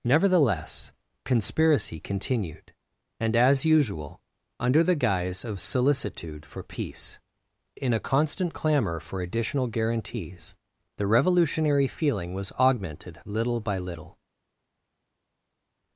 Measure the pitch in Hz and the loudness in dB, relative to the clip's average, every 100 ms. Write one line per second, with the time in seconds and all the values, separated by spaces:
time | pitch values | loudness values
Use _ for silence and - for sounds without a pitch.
0 | 120 147 190 180 127 82 - - - _ | 2 2 4 4 4 2 -2 -6 -6 _
1 | _ _ - 120 - - 160 139 - - | _ _ 0 2 2 2 4 4 0 -6
2 | - 98 - 123 87 80 - _ _ _ | -4 -4 0 -2 -2 -8 -18 _ _ _
3 | _ _ 113 113 127 139 160 156 113 82 | _ _ 0 4 4 4 4 4 2 -2
4 | 76 - _ _ _ _ 123 139 170 160 | -6 -10 _ _ _ _ 2 4 4 2
5 | 123 92 90 90 117 101 - 127 127 143 | 2 2 0 -2 -4 -4 0 2 2 2
6 | 104 - 82 76 - 95 - - 87 - | -2 -4 -8 -8 -8 -10 -8 -6 -6 -4
7 | - - _ _ _ _ _ - 131 113 | -8 -10 _ _ _ _ _ -6 -2 -2
8 | - 139 151 - 180 - 156 151 98 82 | 2 2 2 -2 -4 -2 0 2 0 -4
9 | - 95 87 110 113 143 123 113 113 117 | -4 -4 -2 -2 -2 -2 -2 0 0 -2
10 | - 110 82 92 - - _ _ _ - | -4 -8 -8 -10 -14 -14 _ _ _ -4
11 | 101 113 160 175 160 - 156 143 139 - | 2 4 4 2 2 2 2 2 0 0
12 | 151 104 87 92 98 - 127 123 92 - | 0 0 -4 -4 -6 0 2 2 -4 -6
13 | 90 85 - 104 117 120 104 95 90 85 | -12 -12 -6 -2 -2 -2 -2 -4 -4 -8
14 | 80 - _ _ _ _ _ _ _ _ | -10 -18 _ _ _ _ _ _ _ _
15 | _ _ _ _ _ _ _ _ _ | _ _ _ _ _ _ _ _ _